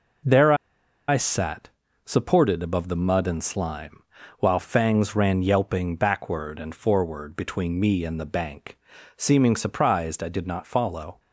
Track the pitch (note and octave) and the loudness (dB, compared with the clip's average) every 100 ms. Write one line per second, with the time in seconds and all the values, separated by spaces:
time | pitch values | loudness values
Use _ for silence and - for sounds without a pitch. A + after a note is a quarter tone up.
0 | _ _ C3+ B2+ D3+ D3 _ _ _ _ | _ _ 4 6 6 4 _ _ _ _
1 | - C#3 - - E2+ D2 - _ _ _ | -2 0 0 -2 -4 -6 -16 _ _ _
2 | - - - F3+ B2 E2+ E2 F2+ F2 F2 | -2 -2 2 4 4 0 -2 -4 -2 -2
3 | F#2 F#2 F2+ E2 - G2+ E2 D2+ D#2 - | 2 2 0 -4 -6 -6 -6 -8 -12 -20
4 | _ - - _ G2 F2+ - A#2+ A2 G#2+ | _ -20 -20 _ 2 2 0 0 2 2
5 | G#2 G#2+ G2+ F#2 F#2 G2 F#2+ F#2 F2+ E2+ | 2 0 2 2 2 0 0 -4 -4 -2
6 | G#2 G2 - D#2+ D2+ D#2 D#2+ - A2+ G2 | -2 -2 -6 -8 -8 -10 -12 -4 0 2
7 | E2+ D2 D2 E2 F#2 - F2 F2 G#2 F#2+ | 0 -6 -10 -8 -6 -4 -4 0 0 0
8 | E2 D#2+ D2+ F2 D#2+ C#2+ - - _ - | -2 -6 -4 -4 -6 -10 -18 -20 _ -20
9 | - _ - C#3+ B2 A2 G#2 - C#3+ F#2 | -20 _ 2 4 4 2 -2 -2 0 0
10 | E2 D#2 E2+ F#2 F2+ F2 - B2 A2+ E2 | -2 -6 -6 -6 -6 -8 -4 -4 -2 -6
11 | D#2+ - _ | -12 -16 _